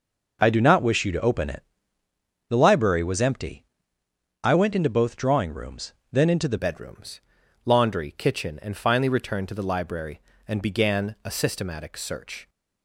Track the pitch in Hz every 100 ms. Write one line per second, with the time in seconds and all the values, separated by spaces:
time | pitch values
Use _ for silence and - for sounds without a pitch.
0 | _ _ _ _ 110 110 127 175 117 107
1 | 101 85 120 - 73 - _ _ _ _
2 | _ _ _ _ _ 120 165 196 107 85
3 | 85 95 123 127 73 71 _ _ _ _
4 | _ _ _ _ 113 156 208 196 151 110
5 | 117 - 131 139 87 71 64 67 - _
6 | _ 123 165 170 151 107 90 78 62 -
7 | - - _ _ _ _ - 120 117 95
8 | 73 - 139 - 87 76 104 101 117 123
9 | 135 127 - 101 95 98 95 90 87 85
10 | 78 76 _ _ - 104 104 95 107 101
11 | 101 - 98 - 143 - 95 78 - -
12 | - 80 - - - _ _ _